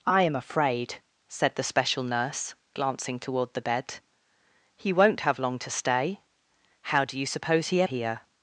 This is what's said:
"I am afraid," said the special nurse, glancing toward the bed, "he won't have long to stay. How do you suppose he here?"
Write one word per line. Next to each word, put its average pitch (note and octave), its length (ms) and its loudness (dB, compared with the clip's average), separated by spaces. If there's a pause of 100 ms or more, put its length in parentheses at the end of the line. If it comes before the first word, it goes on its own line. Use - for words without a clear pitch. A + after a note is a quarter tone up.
"I F#3+ 160 4
am D#3 120 2
afraid," B2+ 640 -2 (280)
said - 300 -2
the C3+ 60 -4
special - 400 0
nurse, B2 520 -4 (180)
glancing C3 460 -4
toward B2+ 340 -4
the B2 80 -4
bed, A#2+ 380 -4 (760)
"he - 160 -2
won't F#3 280 6
have C#3+ 180 2
long B2+ 220 -2
to - 100 -10
stay. C3+ 520 0 (600)
How C#3 240 2
do C3 140 -8
you C3+ 80 -2
suppose D#3+ 400 0
he F#3 160 2
here?" A#2 400 -4 (200)